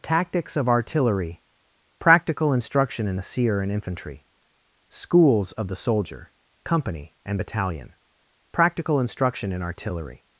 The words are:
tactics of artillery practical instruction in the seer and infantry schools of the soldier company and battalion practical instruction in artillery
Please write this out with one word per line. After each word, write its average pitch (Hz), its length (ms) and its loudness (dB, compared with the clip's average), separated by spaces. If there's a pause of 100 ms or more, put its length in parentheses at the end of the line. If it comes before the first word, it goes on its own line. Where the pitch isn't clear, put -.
tactics 170 560 -2
of 127 100 0
artillery 117 760 0 (560)
practical 160 540 4
instruction 127 540 0
in 95 100 -2
the 90 60 -2
seer 110 380 0
and 98 100 -2
infantry 95 560 -6 (640)
schools 135 640 4
of 101 160 -6
the 92 80 -6
soldier 104 560 -4 (320)
company 87 520 -4 (100)
and 101 160 -2
battalion 90 560 -4 (580)
practical 165 480 0
instruction 123 540 -2
in 90 80 -4
artillery 85 640 -8 (140)